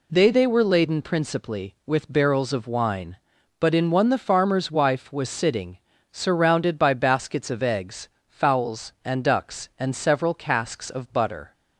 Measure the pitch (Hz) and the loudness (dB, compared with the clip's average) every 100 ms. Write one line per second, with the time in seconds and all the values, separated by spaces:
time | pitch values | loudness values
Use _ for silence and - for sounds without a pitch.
0 | _ 160 226 254 254 233 214 175 160 156 | _ 4 6 6 4 2 4 2 2 -2
1 | - 170 147 - - 104 98 _ - 151 | -2 -4 -2 -6 -6 -8 -8 _ -4 -4
2 | - 147 143 135 127 131 113 120 117 95 | 0 0 2 2 -2 -6 -4 -2 -2 -2
3 | 85 87 _ _ _ _ 160 165 165 175 | -8 -16 _ _ _ _ 0 2 2 2
4 | 226 262 - 185 196 190 165 156 139 131 | 2 0 2 2 2 0 0 0 2 0
5 | - 139 131 - 165 113 87 92 _ _ | -6 -6 -6 -2 -2 -2 -8 -16 _ _
6 | _ - - 170 165 165 170 156 147 127 | _ -6 -2 2 4 4 0 2 0 2
7 | 131 131 - 147 - 117 127 107 92 - | 2 2 -2 -8 -6 -4 -2 -2 -6 -16
8 | - _ _ _ 147 131 120 110 - _ | -18 _ _ _ 0 2 -2 -8 -14 _
9 | 123 131 127 113 - - - _ 135 131 | -6 -2 2 0 -2 -16 -18 _ -6 -2
10 | 165 147 170 170 - 123 113 - - 131 | 0 0 0 -4 -2 -2 -2 -12 -12 -12
11 | 123 127 110 80 73 _ _ | -4 -2 -2 -4 -14 _ _